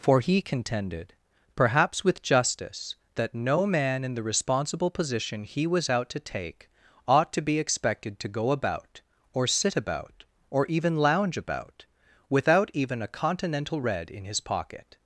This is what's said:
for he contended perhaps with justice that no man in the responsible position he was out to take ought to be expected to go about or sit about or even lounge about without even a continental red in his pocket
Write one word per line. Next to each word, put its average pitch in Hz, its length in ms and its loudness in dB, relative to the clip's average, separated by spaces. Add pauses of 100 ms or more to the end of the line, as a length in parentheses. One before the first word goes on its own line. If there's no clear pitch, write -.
for 135 180 6
he 180 240 4
contended 98 720 -4 (420)
perhaps 135 500 2
with 180 160 2
justice - 760 0 (200)
that 117 200 -2
no 135 300 0
man 135 400 0
in 127 80 -4
the 113 100 -4
responsible 135 680 0
position 117 540 -4
he 147 240 -2
was 175 220 0
out 123 220 0
to - 100 -6
take - 480 -10 (360)
ought 147 280 4
to 165 80 0
be 151 180 0
expected 110 600 -2
to 107 100 -6
go 117 220 0
about 107 500 -4 (320)
or 127 120 0
sit - 300 0
about 92 480 -4 (260)
or 139 180 2
even 165 280 0
lounge 156 400 2
about - 480 -8 (460)
without 160 440 4
even 131 280 -2
a 104 60 -6
continental 156 760 -2
red 101 320 -2
in 98 140 -12
his 104 140 -6
pocket - 560 -8 (100)